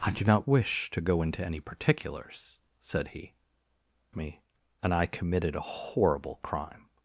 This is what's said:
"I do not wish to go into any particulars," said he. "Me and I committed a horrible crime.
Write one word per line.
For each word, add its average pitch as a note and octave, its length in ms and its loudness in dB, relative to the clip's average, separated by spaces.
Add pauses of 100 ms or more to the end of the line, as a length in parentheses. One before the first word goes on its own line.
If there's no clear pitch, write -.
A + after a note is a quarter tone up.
"I G#2 80 2
do G2 140 -2
not G#2+ 220 6
wish C3+ 440 2
to E2+ 100 -2
go E2+ 200 2
into D#2+ 240 -2
any D#2+ 140 -4
particulars," - 1000 -4 (200)
said - 300 -2
he. - 260 -12 (800)
"Me D2+ 260 -8 (400)
and F2+ 120 2
I E2+ 140 2
committed F2 480 -2
a - 60 -4
horrible C#2+ 800 0
crime. - 480 -8 (140)